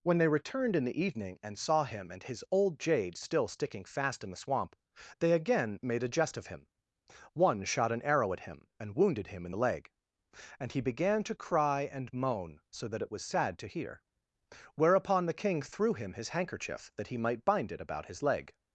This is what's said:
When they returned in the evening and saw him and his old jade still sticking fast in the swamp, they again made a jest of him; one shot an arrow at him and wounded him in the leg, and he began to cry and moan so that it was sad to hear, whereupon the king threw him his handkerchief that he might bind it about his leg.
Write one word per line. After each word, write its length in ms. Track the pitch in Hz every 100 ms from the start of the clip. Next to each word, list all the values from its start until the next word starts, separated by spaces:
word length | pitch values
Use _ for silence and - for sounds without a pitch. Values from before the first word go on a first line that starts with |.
When 140 | 175 170
they 120 | 165
returned 460 | 147 - 262 254
in 80 | 175
the 160 | 123 143
evening 380 | 190 117 95 92
and 160 | 107 101
saw 240 | - 156
him 260 | 135 107 90
and 140 | 92
his 200 | - 117 -
old 300 | 190 202 151
jade 360 | 160 147 92
still 320 | - - 160 110
sticking 380 | - 147 85
fast 380 | - - 139 -
in 80 | 98
the 60 | 87
swamp, 380 | - 131 92 - _ - - -
they 120 | 170
again 480 | 170 160 233 113 101
made 220 | 127 120
a 40 | 123
jest 300 | 160 156 -
of 80 | -
him; 220 | 76 _ _ _ _ _ - -
one 320 | 147 175 110 98
shot 260 | - 117
an 100 | 117
arrow 280 | 143 147 104
at 140 | 90 -
him 240 | 73 _ _
and 160 | 104 104
wounded 320 | 196 113 90
him 180 | 92 87
in 60 |
the 80 | 95
leg, 320 | 120 80 - _ _ _ _ - - -
and 140 | 123
he 80 | 139
began 420 | 123 117 180 214
to 120 | 208
cry 540 | 220 - 170 147 143 143
and 220 | 139 123
moan 480 | 127 131 110 85 73 _
so 180 | - 117
that 140 | 104
it 100 | -
was 140 | 104
sad 320 | - 180 120 87
to 100 | 104
hear, 360 | 175 113 - _ _ _ _ _ - -
whereupon 500 | - 160 185 185 190
the 160 | 170 160
king 220 | 208 165
threw 320 | 135 - 220
him 180 | 160 101
his 240 | 95 117 170
handkerchief 560 | 180 - - 67 - -
that 100 | 104
he 80 | 123
might 300 | 113 120 -
bind 260 | 202 104
it 80 | 82
about 280 | - 76 -
his 140 | -
leg. 320 | 143 98 71 _ _